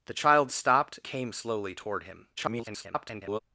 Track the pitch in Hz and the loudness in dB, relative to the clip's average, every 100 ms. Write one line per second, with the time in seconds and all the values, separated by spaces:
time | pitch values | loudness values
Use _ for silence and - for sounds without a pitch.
0 | - - 151 147 135 - 135 127 101 - | -10 2 6 6 6 0 4 4 4 -8
1 | - 135 123 - 113 110 98 90 107 98 | -8 -6 -6 -6 -4 -2 -4 -8 -6 -6
2 | 95 87 92 - - 117 113 104 - - | -6 -18 -16 -4 -2 -2 -6 -10 -6 -6
3 | - 110 98 107 _ | -6 -10 -4 -4 _